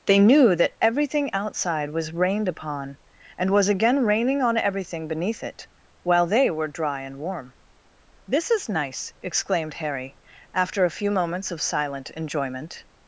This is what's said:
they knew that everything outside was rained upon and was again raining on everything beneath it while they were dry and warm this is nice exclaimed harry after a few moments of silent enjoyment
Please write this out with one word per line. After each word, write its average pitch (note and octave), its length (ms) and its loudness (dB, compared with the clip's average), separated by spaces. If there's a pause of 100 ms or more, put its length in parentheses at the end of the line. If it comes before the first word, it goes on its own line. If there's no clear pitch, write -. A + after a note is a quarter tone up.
they G3 140 4
knew A3 380 8
that D#3+ 260 2
everything C#4 520 0
outside E3+ 580 -2
was D#3+ 220 -4
rained F#3+ 340 0
upon C#3+ 500 -6 (400)
and F#3+ 140 0
was G3 160 4
again A3+ 380 2
raining A#3+ 360 2
on A#3 160 2
everything F#3 520 -4
beneath E3+ 340 -4
it - 240 -10 (380)
while F3 200 4
they G#3+ 260 2
were D#3 180 -2
dry C#3+ 320 -4
and C3+ 180 -10
warm C#3+ 360 -8 (760)
this C#4+ 200 0
is A4 200 0
nice D3 440 -4 (120)
exclaimed E3 500 -2
harry C3+ 400 -6 (400)
after F#3 300 2
a E3+ 120 0
few G#3 140 -2
moments F#3 400 -2
of D#3+ 100 -8
silent C#3+ 500 -4
enjoyment C#3+ 720 -6 (240)